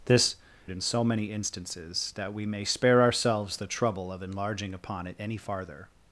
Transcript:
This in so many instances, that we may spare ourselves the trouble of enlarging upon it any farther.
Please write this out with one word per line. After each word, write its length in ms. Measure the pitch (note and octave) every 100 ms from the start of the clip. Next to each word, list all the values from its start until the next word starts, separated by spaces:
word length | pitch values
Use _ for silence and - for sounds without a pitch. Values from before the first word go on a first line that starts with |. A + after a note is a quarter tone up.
This 300 | - B2 - - - - -
in 100 | F#2
so 240 | - A#2+
many 220 | A#2 A2+ G#2
instances, 840 | G#2+ G2 - F2+ F2+ E2 F2+ - -
that 160 | G2
we 120 | G#2
may 200 | G#2+ G#2
spare 360 | G2+ - B2+ B2
ourselves 560 | B2 - A#2+ G#2+ G2+ -
the 100 | G2
trouble 460 | - A#2 G2 F#2
of 100 | F#2
enlarging 520 | F#2 G2 G2+ G#2 G2+
upon 320 | F#2 - F#2+ F2
it 100 | -
any 180 | G#2 A2
farther. 520 | - G2 F2+ C#2+ - _ _